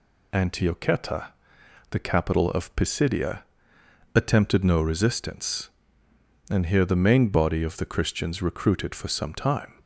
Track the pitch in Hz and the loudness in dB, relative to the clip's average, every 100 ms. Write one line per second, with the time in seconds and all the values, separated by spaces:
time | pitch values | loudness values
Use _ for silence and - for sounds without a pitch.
0 | _ _ _ 98 90 - 87 82 - 165 | _ _ _ -2 0 0 -2 0 -2 -2
1 | - - - _ _ _ - - _ - | -2 -8 -10 _ _ _ -20 -20 _ -8
2 | - 90 - 90 87 87 - - 90 - | -2 -2 2 2 2 -2 -4 -2 -2 0
3 | 147 - 69 - _ _ _ _ _ _ | 0 0 -4 -8 _ _ _ _ _ _
4 | _ - - 110 101 101 95 82 80 80 | _ 0 2 2 4 2 4 2 2 0
5 | 113 - - - - - - _ _ _ | 0 -2 -10 -10 -10 -10 -12 _ _ _
6 | _ _ _ _ - 98 85 98 90 90 | _ _ _ _ -4 -2 2 2 4 4
7 | 95 127 117 85 80 80 80 - 80 - | 4 4 4 2 2 0 -4 -6 -6 -2
8 | 80 - 85 85 87 - 110 92 85 - | -4 -4 -8 -4 -4 0 0 0 -4 -8
9 | - - 73 - 135 143 - - | -8 -6 -6 -4 -4 -4 -8 -20